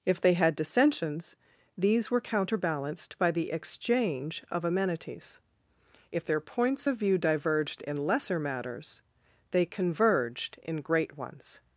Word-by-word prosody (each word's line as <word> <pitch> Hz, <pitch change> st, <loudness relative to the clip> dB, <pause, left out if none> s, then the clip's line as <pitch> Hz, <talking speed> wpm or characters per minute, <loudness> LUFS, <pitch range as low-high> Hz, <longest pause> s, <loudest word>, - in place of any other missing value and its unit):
If 185 Hz, -1 st, +2 dB
they 180 Hz, -1 st, +6 dB
had 165 Hz, -3 st, +4 dB
dissensions, 165 Hz, -, +1 dB, 0.4 s
these 215 Hz, +5 st, +2 dB
were 245 Hz, 0 st, +3 dB
counterbalanced 180 Hz, -10 st, -2 dB
by 175 Hz, -2 st, +4 dB
the 170 Hz, -1 st, -2 dB
exchange 165 Hz, -, -1 dB
of 175 Hz, 0 st, -2 dB
amenities. 175 Hz, -1 st, -2 dB, 0.7 s
If 170 Hz, -1 st, -3 dB
their 155 Hz, -1 st, +1 dB
points 255 Hz, -, -1 dB
of 275 Hz, -3 st, +1 dB
view 195 Hz, -3 st, +3 dB
diverged 155 Hz, -2 st, 0 dB
in 145 Hz, 0 st, -4 dB
lesser 185 Hz, -, 0 dB
matters, 125 Hz, -4 st, -6 dB, 0.5 s
they 180 Hz, -1 st, +3 dB
converged 175 Hz, -, +1 dB
in 160 Hz, -2 st, -5 dB
great 160 Hz, +2 st, 0 dB
ones. -, -, -12 dB
170 Hz, 135 wpm, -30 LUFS, 155-200 Hz, 0.7 s, they